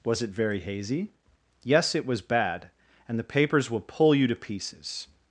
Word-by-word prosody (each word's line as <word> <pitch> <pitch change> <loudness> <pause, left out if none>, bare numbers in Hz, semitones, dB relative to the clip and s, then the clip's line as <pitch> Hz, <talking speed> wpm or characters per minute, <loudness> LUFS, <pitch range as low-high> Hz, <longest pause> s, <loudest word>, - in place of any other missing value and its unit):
Was 115 0 0
it 115 -4 -4
very 105 0 -1
hazy?" 100 - -5 0.5
"Yes, 155 +7 +4
it 155 - -1
was 125 -5 -2
bad, 120 +5 -1 0.4
and 115 -1 -3
the - - -3
papers 145 -1 +2
will 115 -2 -3
pull 155 -2 +4
you 135 -2 +4
to 115 - -1
pieces." 100 -5 -8
120 Hz, 180 wpm, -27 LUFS, 110-145 Hz, 0.5 s, Yes